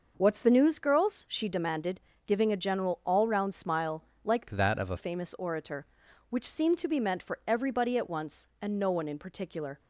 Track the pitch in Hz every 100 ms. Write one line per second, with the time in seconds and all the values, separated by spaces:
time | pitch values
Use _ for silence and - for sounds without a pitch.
0 | _ _ 190 - 233 247 302 302 294 294
1 | 403 - - - 214 175 170 156 170 190
2 | _ _ - 202 220 202 196 190 190 170
3 | - 185 226 208 196 190 175 160 160 160
4 | _ _ 214 233 - 101 98 110 95 90
5 | 170 175 175 - 180 160 - 143 - _
6 | _ - _ 240 - - 320 339 294 294
7 | 214 185 - - - 226 269 240 240 247
8 | 196 160 156 - - _ 208 208 196 175
9 | 151 147 190 - 185 165 147 143